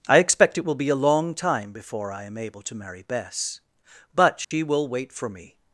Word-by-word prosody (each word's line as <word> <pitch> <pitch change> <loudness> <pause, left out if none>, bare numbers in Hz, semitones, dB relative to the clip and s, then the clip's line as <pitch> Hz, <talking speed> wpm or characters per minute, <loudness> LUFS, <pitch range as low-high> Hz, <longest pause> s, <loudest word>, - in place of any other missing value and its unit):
I - - +9
expect 175 0 +6
it 170 - -3
will 155 -3 -2
be 140 +1 -3
a 145 - +4
long 155 +4 +2
time 145 - -2
before 105 -2 -9
I 100 +1 -10
am 105 +2 -13
able 105 -2 -10
to 105 - -8
marry 95 -3 -13
Bess. 120 0 -5 0.6
But - - +5
she 160 0 -3
will 145 -1 0
wait 125 +1 -6
for 125 - -7
me." 90 -4 -18
125 Hz, 220 wpm, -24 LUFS, 100-150 Hz, 0.6 s, I